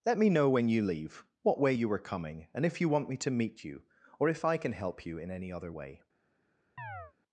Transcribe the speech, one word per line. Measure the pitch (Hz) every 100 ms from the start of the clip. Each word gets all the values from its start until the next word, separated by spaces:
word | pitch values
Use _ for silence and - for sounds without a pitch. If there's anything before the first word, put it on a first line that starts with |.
Let | - 208
me | 220
know | 165 139
when | 131 117
you | 113
leave, | 101 80 78 - - _
what | 214 143
way | 135
you | 127 113
are | 98
coming, | - 95 78 80 82
and | -
if | 165 170
you | 170
want | 147 131
me | 131
to | 143
meet | 123 110 -
you, | 80 69 _ _ _ -
or | 151
if | 160
I | 160 165
can | 139
help | 98 95 -
you | 85 82
in | 87
any | 92 92
other | 87 85
way. | 82 69 - _ _ _ _ _ _ _ - 880 762 622 _ _